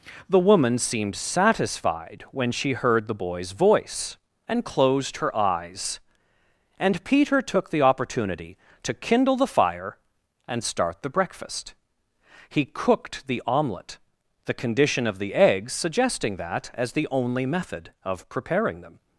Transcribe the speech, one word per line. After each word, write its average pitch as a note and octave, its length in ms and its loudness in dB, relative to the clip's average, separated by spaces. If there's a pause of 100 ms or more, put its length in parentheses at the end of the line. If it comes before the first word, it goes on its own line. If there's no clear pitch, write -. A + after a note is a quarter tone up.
(280)
The F#3+ 100 6
woman F3 380 6
seemed G#2 380 -2
satisfied A2 1160 0
when B2 200 0
she C3+ 220 -2
heard A2+ 340 2
the G#2+ 140 -6
boy's F2+ 300 -6
voice, - 680 2 (300)
and A#3 180 -2
closed C3+ 520 2
her - 180 -4
eyes, F2+ 640 -2 (800)
and F3 240 0
Peter C#4 380 2
took - 280 -2
the D3+ 140 2
opportunity G2+ 760 0 (240)
to B2 120 -4
kindle C4 420 2
the B3+ 100 2
fire F2+ 520 0 (500)
and A#2 160 -4
start - 380 -2
the C#3 80 -6
breakfast. - 640 -6 (760)
He D3 180 0
cooked - 600 0
the B2 180 -2
omelet, B2 520 -2 (480)
the B2 80 -4
condition B2+ 520 2
of G2 120 -4
the G2+ 160 -6
eggs B2+ 400 4
suggesting D#3+ 640 -2
that F2 360 -4
as B2 200 -4
the D#3 180 -2
only B2+ 340 0
method C3 460 -6 (100)
of F#2+ 280 -6
preparing C3+ 500 -4
them. E2+ 200 -20 (200)